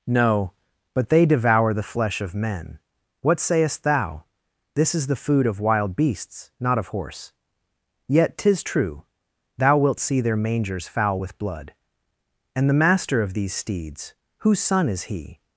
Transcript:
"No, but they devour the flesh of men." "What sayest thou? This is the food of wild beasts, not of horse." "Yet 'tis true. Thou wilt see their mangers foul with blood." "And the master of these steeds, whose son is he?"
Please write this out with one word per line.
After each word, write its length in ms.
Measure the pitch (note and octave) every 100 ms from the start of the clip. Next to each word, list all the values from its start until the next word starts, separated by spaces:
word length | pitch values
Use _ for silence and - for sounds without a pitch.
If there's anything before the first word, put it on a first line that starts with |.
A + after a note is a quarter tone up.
| -
"No, 460 | B2 A#2 G#2+ F#2+ _ _ _ _
but 160 | C3 A#2+
they 160 | D#3+
devour 480 | E3 C#3 A#2 A2+ A2+
the 100 | G#2+
flesh 380 | - A#2 G#2+ -
of 140 | F#2+
men." 440 | G#2 A2 F#2 D#2+ D#2 _ _ _ _
"What 180 | C#3 E3+
sayest 440 | - E3 D#3 -
thou? 400 | D3 C#3+ F2+ D#2 _ _ _ _ _
This 200 | - D#3
is 120 | E3+ C3+
the 80 |
food 300 | C#3 - C#3+
of 140 | A#2+ G2+
wild 360 | G#2+ A2 G#2
beasts, 560 | F2+ D3+ G#2 - - - _
not 180 | B2 A#2+
of 100 |
horse." 480 | - G2+ C#2+ - - _ _ _ _ _ _ _ -
"Yet 300 | D3 E3 -
'tis 260 | G#3 F#3+
true. 400 | - E3 F#2+ D2 _ _ _ _ _ -
Thou 200 | C3 D3
wilt 220 | C#3 -
see 220 | - C3+
their 160 | A#2 G#2+
mangers 500 | A2 A#2 G2 F#2 -
foul 320 | - G#2 F#2+
with 200 | F#2+ -
blood." 360 | G#2 D#2+ D2 _ _ _ _ _ _ _ _
"And 160 | C3 C#3
the 40 |
master 480 | C#3+ E3 F#3 - B2+
of 120 | G2+
these 200 | G2+ G2
steeds, 600 | - - F#2 D#2 C#2+ - _ _ _
whose 220 | G#3+ G#3
son 280 | - F#3+ D3+
is 160 | F#2
he?" 360 | - F#2 D2 - _